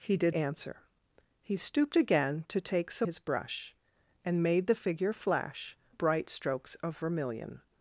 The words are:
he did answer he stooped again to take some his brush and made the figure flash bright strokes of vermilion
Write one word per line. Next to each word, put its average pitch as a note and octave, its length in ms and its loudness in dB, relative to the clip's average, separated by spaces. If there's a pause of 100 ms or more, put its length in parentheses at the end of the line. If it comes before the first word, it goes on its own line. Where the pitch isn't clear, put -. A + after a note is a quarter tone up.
he G3 140 2
did E3+ 160 4
answer C#3+ 480 -2 (600)
he G3 140 -2
stooped C#4+ 400 0
again D#3+ 520 4
to G3 120 -2
take F3 320 -2
some A3+ 160 0
his F3 160 -2
brush - 560 -6 (500)
and F3 160 0
made E3+ 260 4
the A#3 80 4
figure F#3 380 0
flash - 640 -2 (160)
bright D#3+ 360 0
strokes - 480 -4
of E3 200 -6
vermilion B2+ 640 -4 (180)